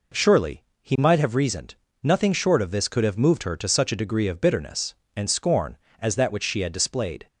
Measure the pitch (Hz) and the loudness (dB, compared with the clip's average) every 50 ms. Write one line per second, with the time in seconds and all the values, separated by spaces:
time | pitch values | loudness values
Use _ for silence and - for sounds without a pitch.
0 | _ _ - - - 208 208 143 87 76 - - _ _ _ _ _ - 135 127 | _ _ -6 0 4 6 6 6 4 0 -6 -10 _ _ _ _ _ -2 0 2
1 | 135 160 175 156 147 117 110 131 143 123 95 80 60 - - _ _ _ _ _ | 4 4 4 4 2 0 0 0 0 0 -2 -6 -10 -14 -20 _ _ _ _ _
2 | - 139 180 190 - 202 180 - - 190 180 123 101 85 95 104 - - - 123 | 0 0 2 2 2 0 0 0 2 2 2 2 2 0 -2 -2 -4 -2 0 0
3 | 110 107 92 104 127 160 165 - - 92 85 - - 95 - - 135 - 117 101 | 0 0 0 2 2 2 2 2 -2 -6 -6 -4 -2 -2 0 0 0 -2 -2 -4
4 | 110 98 110 110 107 95 87 87 - 175 151 90 76 - - - - - - _ | -4 -2 0 0 0 0 -2 2 2 2 2 0 -6 -8 -8 -8 -10 -10 -12 _
5 | _ _ _ 104 104 98 - - - 175 165 117 80 62 - _ _ _ _ _ | _ _ _ -6 -4 -4 -4 -2 0 0 0 0 0 -4 -10 _ _ _ _ _
6 | 110 113 - - 131 - 104 101 - - - 107 92 85 82 92 - - - 131 | -4 -2 0 0 -2 0 -2 -4 -6 -4 -4 -2 -4 -4 -2 -4 -6 -4 -4 -4
7 | 110 87 76 - - _ _ _ | -4 -4 -6 -10 -14 _ _ _